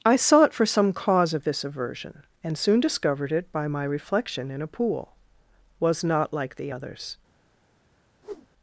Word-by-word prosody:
I 225 Hz, +3 st, +6 dB
sought 300 Hz, +3 st, +7 dB
for 225 Hz, -, +2 dB
some 205 Hz, -3 st, +3 dB
cause 180 Hz, -4 st, +2 dB
of 155 Hz, -3 st, -3 dB
this 150 Hz, -2 st, -2 dB
aversion, 140 Hz, +2 st, -9 dB, 0.2 s
and 160 Hz, -2 st, -5 dB
soon 205 Hz, +9 st, +3 dB
discovered 155 Hz, -, -1 dB
it 170 Hz, +3 st, -2 dB
by 150 Hz, -1 st, -3 dB
my 145 Hz, -1 st, -4 dB
reflection 145 Hz, -, -3 dB
in 135 Hz, +3 st, -8 dB
a -, -, -7 dB
pool. 235 Hz, +9 st, -4 dB, 0.6 s
was 165 Hz, 0 st, +1 dB
not 155 Hz, -2 st, 0 dB
like 135 Hz, -4 st, -5 dB
the 140 Hz, -, -9 dB
others! 135 Hz, +1 st, -10 dB
155 Hz, 160 wpm, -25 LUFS, 145-205 Hz, 0.6 s, sought